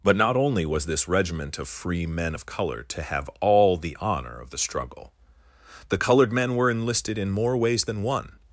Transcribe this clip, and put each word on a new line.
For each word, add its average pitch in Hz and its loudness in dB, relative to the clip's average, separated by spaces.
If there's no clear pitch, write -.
But 101 4
not 110 2
only 127 2
was 76 -2
this 80 -2
regiment 85 -2
of 73 -8
free 87 -4
men 82 -4
of 76 -10
color 67 -6
to - -10
have 73 -6
all 101 6
the 80 -8
honor 62 -4
of 60 -16
the - -10
struggle. - -8
The 98 2
colored 123 6
men 123 0
were 123 2
enlisted 113 -2
in 98 -2
more 117 0
ways 117 2
than 107 -4
one. 120 -4